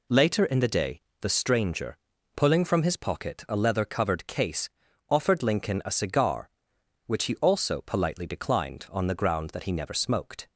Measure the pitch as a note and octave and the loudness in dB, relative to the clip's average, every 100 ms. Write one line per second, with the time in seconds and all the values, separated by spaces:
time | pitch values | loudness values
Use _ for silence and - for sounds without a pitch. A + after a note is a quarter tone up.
0 | _ B2 D#3+ - G3 C3 A#2+ F2+ C#2 C#2+ | _ 4 4 4 2 2 2 2 -2 -6
1 | _ _ - - - A#2+ G2 D#2+ B1 - | _ _ -2 -2 2 2 2 -2 -8 -10
2 | _ _ _ - D3 D#3+ F3 E3+ D#3+ - | _ _ _ 2 4 4 4 2 2 -2
3 | - E2 D#2+ - - G#2 A2+ A2 G#2+ - | -4 -4 -6 -10 -4 2 2 2 -2 -2
4 | G2+ F2+ - - G2 - - _ _ _ | 0 0 -2 -2 -2 -2 -10 _ _ _
5 | _ D3 E3+ F#3 A#2 G#2+ - F#2+ - - | _ 0 2 2 2 0 0 -4 -2 -4
6 | G2+ C#3 A2+ A#1+ - _ _ _ _ _ | 0 2 2 -2 -8 _ _ _ _ _
7 | - A2 - - E3+ G3 - D2 - G2+ | -4 -4 -2 2 2 2 -2 -4 -2 -2
8 | E2+ - F2 E2+ - A#2 C#2 - - G2+ | -2 -4 -8 -8 0 0 -2 -10 -8 -2
9 | F#2 F#2 F#2+ D#2+ D#2+ F2+ - E2+ C#2+ - | -2 0 0 0 -4 -6 -4 -4 -4 -6
10 | - A2+ - - - | -2 -2 -4 -18 -18